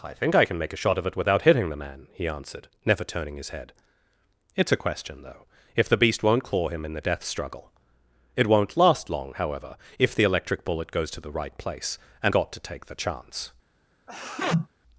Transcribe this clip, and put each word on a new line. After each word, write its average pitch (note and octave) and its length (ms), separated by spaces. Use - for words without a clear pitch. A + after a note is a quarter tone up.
"I D2+ 120
think D#3 180
I D#3+ 120
can F#2+ 140
make D#2 160
a F#2 60
shot F#2+ 180
of F2 100
it F#2 100
without G2 240
hitting A#2+ 300
the D2 40
man," C#2+ 380
he E2 160
answered, - 400
never G#2+ 180
turning D2+ 320
his C#2+ 140
head. C#2+ 240
"It's F#3 160
a - 60
question, - 460
though, C2 220
if - 140
the A2 80
beast A2+ 260
won't A2+ 220
claw F2 240
him D#2+ 160
in D#2 80
the D#2 80
death F2 240
struggle. - 480
It A#2+ 100
won't G#2 300
last E3 320
long, C#2 240
however, D2 420
if B2 180
the A2+ 80
electric F#2 400
bullet E2 300
goes D#2+ 180
to - 100
the D2 120
right D2 240
place, - 420
and G2+ 100
Got F#2+ 220
to - 80
take - 280
the - 60
chance." - 580